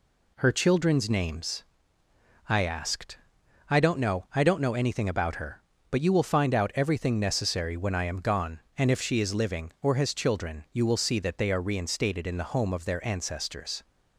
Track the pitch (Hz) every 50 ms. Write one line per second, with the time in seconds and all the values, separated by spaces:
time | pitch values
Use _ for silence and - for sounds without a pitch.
0 | _ _ _ _ _ _ _ - - 127 - - - 180 180 175 170 165 151 139
1 | 104 107 110 98 90 80 76 82 82 - - - - _ _ _ _ _ _ _
2 | _ _ _ _ _ _ _ _ _ - 110 104 92 82 82 82 80 - - -
3 | - - - - - _ _ _ _ _ _ _ _ - 143 147 151 165 175 143
4 | 127 113 113 107 - _ - 135 143 160 190 - 139 127 113 123 123 123 - -
5 | 107 98 90 98 87 85 - - 80 - - - _ _ _ _ _ _ - 131
6 | 151 180 190 180 147 - - 147 143 131 127 113 101 101 - 139 139 151 160 131
7 | - 135 117 107 104 98 - - 101 - - 92 85 82 85 85 92 101 95 90
8 | 90 87 85 92 87 110 104 98 85 82 82 - _ _ _ - 135 127 131 -
9 | - - 135 113 104 92 98 107 113 98 90 82 80 82 - _ - 139 135 131
10 | 143 - - - - 139 110 95 - 80 78 78 - _ _ 120 117 113 117 110
11 | - - 131 107 87 92 - - 104 101 95 92 90 101 104 95 87 82 - -
12 | 123 104 90 90 85 92 87 90 85 - - - 113 95 92 87 - - 90 87
13 | - 120 101 90 - - 80 76 - - - 78 - - - - - _ _ _
14 | _ _ _